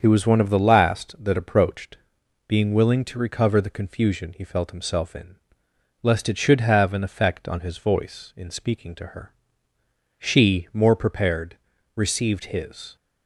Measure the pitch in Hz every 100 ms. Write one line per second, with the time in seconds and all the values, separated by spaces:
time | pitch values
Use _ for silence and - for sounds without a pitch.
0 | 113 107 113 110 98 101 104 110 87 90
1 | - - 101 90 - 107 85 - - -
2 | _ _ _ _ _ 107 104 104 113 127
3 | 127 - 120 - 113 104 98 - 98 -
4 | 110 92 85 - 95 90 87 90 - 87
5 | 82 - 85 - _ _ _ _ _ _
6 | 117 113 - 101 - 139 113 107 95 98
7 | 98 - 98 - - 87 87 85 107 95
8 | - - - - 90 - - 117 87 87
9 | 92 - - _ _ _ _ _ _ _
10 | _ _ - 143 104 92 - 107 110 110
11 | 110 - 95 82 85 - _ _ _ -
12 | 104 - 113 98 - 98 - - - _
13 | _ _